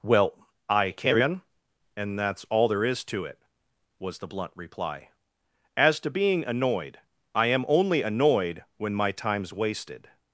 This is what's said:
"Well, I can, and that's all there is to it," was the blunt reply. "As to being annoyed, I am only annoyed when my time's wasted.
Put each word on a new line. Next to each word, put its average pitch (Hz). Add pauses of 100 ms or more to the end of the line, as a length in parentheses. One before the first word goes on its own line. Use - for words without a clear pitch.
"Well, 104 (360)
I 104
can, 139 (540)
and 101
that's 101
all 113
there 104
is 123
to 95
it," - (600)
was 92
the 92
blunt 92
reply. 82 (640)
"As 147
to 151
being 190
annoyed, 120 (340)
I 113
am 127
only 170
annoyed 107 (140)
when 107
my 101
time's 101
wasted. 101 (240)